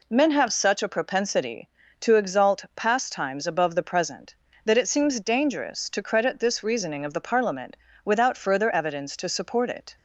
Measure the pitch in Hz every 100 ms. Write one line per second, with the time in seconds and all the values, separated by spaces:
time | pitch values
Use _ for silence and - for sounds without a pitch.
0 | _ 226 320 294 240 - 196 202 - -
1 | 160 190 202 185 127 117 - _ _ _
2 | - 220 190 196 202 196 - - 220 254
3 | - - 139 139 165 160 175 170 - 180
4 | 160 123 - _ _ _ 220 220 - 294
5 | 294 247 208 247 302 180 110 - - -
6 | - 220 247 - 233 - 208 233 175 143
7 | 147 156 - 247 226 135 123 - _ _
8 | - 208 254 - 196 196 220 170 156 143
9 | 143 - 180 - 180 233 247 - - -